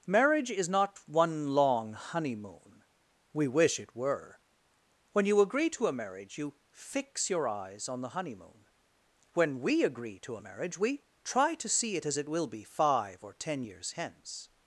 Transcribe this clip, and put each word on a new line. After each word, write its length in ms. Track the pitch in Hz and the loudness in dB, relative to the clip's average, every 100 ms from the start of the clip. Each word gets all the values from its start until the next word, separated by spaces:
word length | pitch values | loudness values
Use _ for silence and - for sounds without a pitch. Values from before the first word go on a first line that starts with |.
| - | 4
Marriage 420 | 202 277 302 247 | 4 6 4 0
is 180 | 196 170 | -2 0
not 320 | 196 196 - | 2 2 -2
one 440 | - 156 170 156 143 | -2 2 4 2 2
long 440 | 139 139 120 110 | 4 6 4 -2
honeymoon. 880 | 107 - 170 151 110 101 80 - 98 _ _ _ _ _ | -12 -6 -4 -2 -6 -10 -16 -20 -20 _ _ _ _ _
We 140 | 151 143 | 0 2
wish 320 | 135 165 - | 4 4 2
it 160 | 101 | -8
were. 440 | 113 135 110 - - _ _ _ _ _ _ _ | -6 -2 -4 -6 -20 _ _ _ _ _ _ _
When 140 | 208 202 | 0 4
you 140 | 208 | 6
agree 280 | 196 269 320 | 4 4 0
to 140 | - | 0
a 80 | 214 | -2
marriage 460 | 127 104 92 98 - | -2 -8 -10 -12 -10
you 160 | 147 _ _ | -10 _ _
fix 580 | - - 277 269 - - | -20 -6 -6 -6 -4 -2
your 180 | 180 131 | 0 0
eyes 400 | 104 95 104 120 | -2 -8 -10 -8
on 140 | 127 | -6
the 80 | 127 | -6
honeymoon. 560 | 165 175 101 85 - _ _ _ _ _ _ _ | -6 -8 -12 -18 -20 _ _ _ _ _ _ _
When 240 | 175 160 131 | 2 2 2
we 240 | 151 320 | 0 2
agree 340 | 214 120 117 95 | 2 0 -10 -12
to 160 | - 107 | -10 -10
a 40 | |
marriage 380 | 98 98 175 165 | -10 -8 -8 -2
we 260 | 220 285 _ _ | -2 -2 _ _
try 320 | - 247 294 320 | -2 2 2 0
to 120 | 214 | -2
see 300 | - 226 180 | -2 0 -2
it 80 | 147 | -2
as 100 | 139 | -4
it 140 | 143 | -2
will 160 | 165 147 | -2 -2
be 180 | 107 | -6
five 580 | 98 - 151 127 101 90 | -12 0 4 4 0 -12
or 120 | 104 | -16
ten 280 | - 165 143 | -10 -8 -6
years 340 | 117 90 - | -8 -10 -10
hence. 560 | - 156 - - - - _ | -8 -8 -10 -16 -16 -16 _